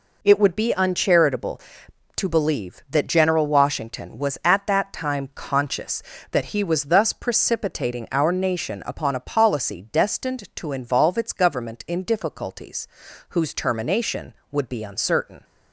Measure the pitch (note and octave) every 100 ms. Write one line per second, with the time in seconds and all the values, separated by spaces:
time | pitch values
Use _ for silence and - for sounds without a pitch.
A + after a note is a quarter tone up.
0 | _ _ G3 G#3 G3+ G3 A3+ F#3 F#3 F3+
1 | - F3 D3+ C3 G2+ C#2 - - - _
2 | _ - F#3 D#3+ D3+ C#3 F#2 - - D3
3 | - D#3+ D#3 D#3+ D3+ D3 C#3+ - A2+ -
4 | F2+ - C#3 - F3 G3+ - G3 G3 -
5 | D#3+ C#3+ C#3 - - C#3 D3 - - -
6 | - - - D3+ - G#3 F#3 D#3 C#3+ F3+
7 | A3 - - A3+ - A#3 G3 - C3 A#2+
8 | A#2 C3+ D#3 F#3 F#3+ F3+ - G2+ - -
9 | D3+ C3+ - - A3 D3 - F2+ G#2+ D#3
10 | G3+ - B3+ B3+ - - D#3 C3+ A#2+ B2+
11 | D#3 G3 A3+ - F3+ C#3 A#2 A2+ - F3
12 | F#3 A3 D#3 - G2 - - - - -
13 | - - _ F3 D#3+ - C#3 A2+ A#2 G#3+
14 | A3+ G#2 C#2+ - _ C#3+ C3 A#2 G#2 G#2
15 | - D#3+ - E2 _ _ _